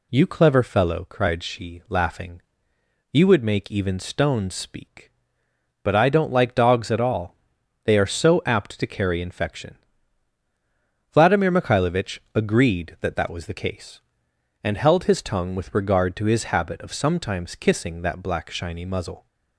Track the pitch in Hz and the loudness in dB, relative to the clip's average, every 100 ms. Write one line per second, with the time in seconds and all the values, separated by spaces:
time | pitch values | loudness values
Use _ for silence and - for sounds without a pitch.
0 | _ 123 185 - 160 131 117 104 87 85 | _ 2 2 4 6 6 2 0 0 -2
1 | 85 - 95 85 - - 87 85 _ 95 | -10 -4 -2 -2 -8 -12 -14 -16 _ -2
2 | 85 - 90 87 _ _ _ _ _ _ | -2 -4 -16 -16 _ _ _ _ _ _
3 | _ 135 190 175 110 101 - 104 98 92 | _ 2 6 4 4 -2 -2 -4 -2 -4
4 | - - 143 123 95 - - - - - | -6 -2 0 0 -4 -8 -14 -16 -18 -20
5 | _ _ _ _ _ _ _ _ 101 101 | _ _ _ _ _ _ _ _ 0 2
6 | 131 156 135 123 123 - 120 123 107 110 | 4 2 2 0 2 2 4 2 0 -2
7 | 123 98 87 _ _ _ _ _ - 104 | -2 -4 -8 _ _ _ _ _ 2 2
8 | 98 - 160 175 - 113 - - 127 - | 2 2 2 2 0 -2 -4 -10 -8 -4
9 | 95 85 90 - 82 - - - _ _ | -2 -2 -6 -6 -8 -8 -18 -20 _ _
10 | _ _ _ _ _ _ _ _ _ _ | _ _ _ _ _ _ _ _ _ _
11 | _ 147 170 202 190 180 - 101 90 92 | _ 4 6 4 2 0 2 2 2 -2
12 | 98 - _ 120 110 110 135 90 80 - | -4 -12 _ -4 2 2 2 0 -6 -8
13 | 87 - 85 87 82 98 95 - - - | -6 -4 -6 -6 -10 -6 -8 -8 -20 -20
14 | _ _ _ _ _ _ 104 92 135 180 | _ _ _ _ _ _ -6 0 2 2
15 | 196 190 - 98 90 92 90 107 98 92 | 2 -2 -2 -4 -4 -6 -4 -4 2 2
16 | 92 - 104 113 - 95 82 - - - | 0 -2 -2 -2 0 -4 -2 -10 -12 -4
17 | 143 175 - 95 87 - - - - 82 | -2 -2 -4 -6 -8 -2 -2 -2 -6 -4
18 | 87 85 92 85 - - 90 85 90 92 | -6 -4 -6 -6 -6 -10 -8 -8 -6 -6
19 | 85 - _ _ _ | -6 -14 _ _ _